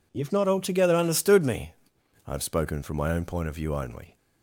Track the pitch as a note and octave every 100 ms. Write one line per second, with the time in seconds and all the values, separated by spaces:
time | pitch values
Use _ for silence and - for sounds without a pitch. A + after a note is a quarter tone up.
0 | _ A2+ C#3+ G3+ G3 F#3+ F#3+ F#3 F3+ E3+
1 | E3+ D#3+ - G3+ C#3 G#2+ D2 _ _ _
2 | _ _ - C#2 - E2 D#2 D2+ - D2+
3 | D2+ E2+ E2 F2 D#2+ D#2 D#2 C#2+ C2 -
4 | - _ _ _